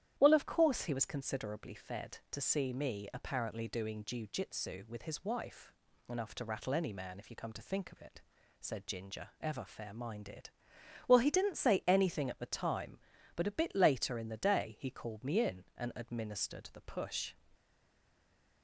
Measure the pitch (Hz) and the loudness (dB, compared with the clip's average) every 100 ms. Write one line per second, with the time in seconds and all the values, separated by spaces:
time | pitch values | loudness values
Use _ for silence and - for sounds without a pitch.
0 | _ _ 285 302 - - 320 247 - 131 | _ _ 8 8 4 4 4 4 -2 -2
1 | - 143 - 131 107 107 - - - 110 | -2 -4 -2 -4 -4 -6 -8 -12 -6 -6
2 | - - _ - - 156 135 127 143 101 | -6 -12 _ -4 0 2 0 0 0 -2
3 | 208 - - 131 113 113 113 120 110 107 | -6 -8 -4 -2 -2 -2 -2 -2 -2 -4
4 | 104 123 107 - - - 104 90 110 117 | -4 -6 -4 -4 -4 -4 -6 -8 -8 -8
5 | - 151 196 233 - - - _ _ _ | -6 -6 -4 -4 -6 -12 -20 _ _ _
6 | - 120 110 - 110 107 - 147 156 98 | -6 -4 -4 -6 -4 -2 0 0 0 -4
7 | 92 95 - 113 113 110 - 196 185 - | -8 -10 -12 -10 -8 -8 -4 -4 -4 -12
8 | - - - _ _ _ - 104 - 92 | -16 -18 -20 _ _ _ -6 -6 -4 -6
9 | 98 - 87 _ 156 135 98 - 101 110 | -6 -10 -10 _ -4 -4 -8 -10 -10 -6
10 | 120 104 104 117 - _ _ - - - | -6 -6 -10 -12 -16 _ _ -20 -20 -14
11 | - 247 262 359 392 330 254 196 - 190 | 8 8 8 2 2 2 2 4 6 6
12 | 185 - 131 - - - 175 107 73 - | 6 2 -2 -4 -6 -2 0 0 -4 -12
13 | - - - - 175 - 330 196 175 135 | -20 -20 -10 -2 -2 0 0 6 6 6
14 | - 120 113 110 196 180 110 110 131 - | 0 -2 -4 0 2 2 0 -6 -6 -4
15 | 120 107 131 185 226 92 - - 120 - | -8 -4 0 2 0 -2 -14 -6 -6 -6
16 | 117 120 107 104 - 98 - - - - | -4 -4 -4 -4 -6 -8 -12 -14 -8 -6
17 | - - - - - - _ _ _ _ | -4 -4 -6 -10 -20 -20 _ _ _ _
18 | _ _ _ _ _ _ | _ _ _ _ _ _